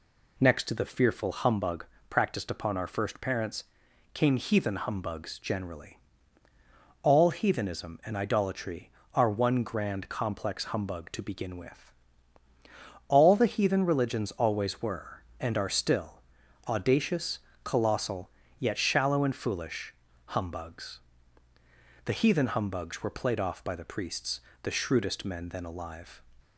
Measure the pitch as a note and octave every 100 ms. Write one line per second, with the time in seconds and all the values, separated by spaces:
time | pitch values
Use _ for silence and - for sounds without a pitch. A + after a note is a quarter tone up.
0 | _ _ _ _ C3 - - G#2+ G2+ -
1 | B2 - G2 - B2+ G#2+ F#2+ E2+ - _
2 | _ - G#2+ G#2 - - G#2+ F#2 F2+ -
3 | G#2 - C3+ B2 G#2+ - - _ _ _
4 | _ - D3+ B2+ - G3+ - F#2+ - G2
5 | F2+ D#2+ - - - G2 F2+ D2+ - -
6 | _ _ _ _ _ _ _ _ _ _
7 | D3+ C#3+ E3+ - G#3 D#3+ G2 E2+ F2 E2
8 | - G2+ G2+ A2 G2 - - E2+ - _
9 | _ - A#2+ G#2 A#2+ B2+ A2+ A2+ G#2 G2
10 | - - A2+ G2+ G#2+ - - A2+ G2 F2
11 | E2 - G#2 F#2+ F#2 F2+ - - - _
12 | _ _ _ _ _ _ - - - -
13 | _ C#3 D#3+ G3+ A#3 - G3 F#3+ F3+ C#3+
14 | A#2+ A#2 G#2 - A#2 G#2 G2 - A2 E2+
15 | - - - - B2 G#2+ G2 - - A2+
16 | D#2+ - _ _ _ _ - A2 F#2+ C#3
17 | - F3 - - _ _ - B2 A2 G#2+
18 | - F#2+ F2+ _ _ _ A#2 G#2 - D3
19 | C#3 C#3+ C#3 C3 B2 F2+ E2 - - _
20 | _ _ - - F2+ E2 E2 - - -
21 | _ _ _ - _ _ _ - - -
22 | - G#2 A3+ D#3+ B2 A#2 G#2 F#2 E2+ -
23 | G#2 - C3 G#2+ F#2+ - - F2 - -
24 | F2 - - - - _ - - - C3
25 | G2 - G2+ F2 F2 F#2 F2 E2+ E2+ E2
26 | F2 - - - _